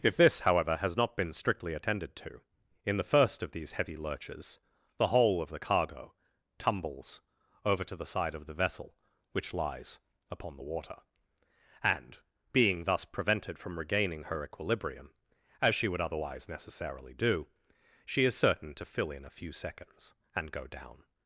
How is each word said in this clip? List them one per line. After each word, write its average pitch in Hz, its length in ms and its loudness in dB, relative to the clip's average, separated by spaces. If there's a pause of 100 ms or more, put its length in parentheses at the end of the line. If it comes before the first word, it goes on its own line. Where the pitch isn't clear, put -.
If 110 160 4
this, 170 240 8
however, 82 360 4
has 90 200 0
not 120 180 2
been 82 180 -2
strictly - 400 -2
attended 90 440 -4
to, - 240 -12 (440)
in 101 120 2
the 92 60 0
first 139 400 4
of 85 80 -8
these 80 220 -8
heavy 87 220 -2
lurches 76 640 -8 (380)
the 107 100 4
whole 101 340 6
of 76 80 -4
the 78 100 -8
cargo 80 540 0 (440)
tumbles 80 640 -2 (460)
over 95 180 2
to 98 120 -8
the 80 100 -8
side 82 280 -2
of 73 120 -10
the 78 80 -10
vessel - 420 -2 (360)
which - 220 -4
lies 73 460 -4 (300)
upon 78 260 -8
the 64 80 -12
water, 78 360 -6 (880)
and, 78 360 -2 (340)
being 98 300 6
thus 90 220 2
prevented 101 540 -2
from 87 180 -8
regaining 82 460 0
her 76 200 -4
equilibrium, 71 680 -4 (500)
as 117 140 4
she 117 120 0
would 87 140 0
otherwise 76 460 -4
necessarily 67 680 -8
do, 90 340 2 (580)
she 131 200 0
is 127 120 0
certain 85 380 2
to - 100 -10
fill 87 260 -4
in 69 140 -10
a 69 40 -16
few 85 220 -12
seconds - 640 -10 (220)
and 80 160 -4
go 67 160 -8
down. 64 360 -14 (240)